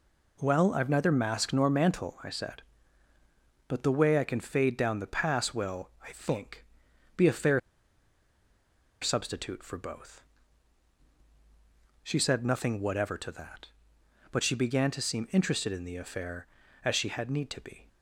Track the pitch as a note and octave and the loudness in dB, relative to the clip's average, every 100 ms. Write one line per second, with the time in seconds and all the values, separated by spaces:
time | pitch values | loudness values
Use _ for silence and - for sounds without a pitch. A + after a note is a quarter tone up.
0 | _ _ _ _ C#3 C#3+ F#3+ - C3 D3 | _ _ _ _ 2 4 4 4 2 4
1 | F3 C#3 A2 A2 - C3+ C#3 C#3 E3+ - | 4 4 2 -2 0 4 4 6 4 2
2 | F2+ - G2 - - - - _ _ _ | -8 -8 -12 -8 -8 -10 -20 _ _ _
3 | _ _ _ _ _ _ _ B2+ C#3+ C3 | _ _ _ _ _ _ _ -2 2 4
4 | D3+ D3+ C3 A#2+ - C#3 C3+ B2 A#2 G#2+ | 4 4 2 -4 -2 2 2 2 0 0
5 | G2 - D#3+ C3 - A#2 G2 F#2 - _ | -4 -4 0 0 -2 -2 -4 -6 -10 _
6 | - - - A#2 - - - - _ _ | -20 -8 -2 -2 -4 -20 -20 -20 _ _
7 | _ - F3 - D3+ C#3 _ _ _ _ | _ 4 4 6 2 2 _ _ _ _
8 | _ _ _ _ _ _ _ _ _ _ | _ _ _ _ _ _ _ _ _ _
9 | - A#2 - F#2 - - - F2+ E2+ - | -2 -2 -4 -8 -8 -10 -10 -10 -10 -12
10 | - - _ _ _ _ _ _ _ _ | -16 -20 _ _ _ _ _ _ _ _
11 | _ _ _ _ _ _ _ _ _ _ | _ _ _ _ _ _ _ _ _ _
12 | - D3+ - B2 B2 B2+ B2+ G#2+ G2+ G2 | -4 -2 2 0 0 -2 -2 -2 -2 -2
13 | G#2 F2+ - E2+ E2 - - _ _ _ | -2 -4 -10 -12 -16 -18 -20 _ _ _
14 | _ _ _ B2 - A#2+ B2 C3+ C3+ C3+ | _ _ _ -2 -2 -2 0 2 0 -2
15 | - A#2 A#2 F#3+ - - - F#2 F2 F2 | -4 -4 0 0 2 -2 -2 -6 -6 -10
16 | F2 - F2 F2 - _ _ - B2+ - | -8 -8 -8 -10 -14 _ _ -6 -2 -2
17 | G#2 - A#2 C#3+ C3+ - - - - _ | -2 -6 -4 -4 -6 -10 -14 -20 -20 _